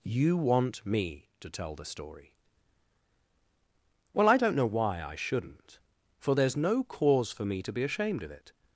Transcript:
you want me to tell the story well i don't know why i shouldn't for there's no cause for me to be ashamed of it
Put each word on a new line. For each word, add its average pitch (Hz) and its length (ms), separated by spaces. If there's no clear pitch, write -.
you 135 320
want 127 500
me 95 420
to - 80
tell 78 260
the 73 100
story 76 480
well 208 140
i 233 100
don't 226 180
know 135 100
why 107 380
i 76 120
shouldn't - 640
for 143 180
there's 131 220
no 202 260
cause 135 480
for - 140
me 98 160
to 110 100
be 120 120
ashamed 170 400
of 73 80
it - 200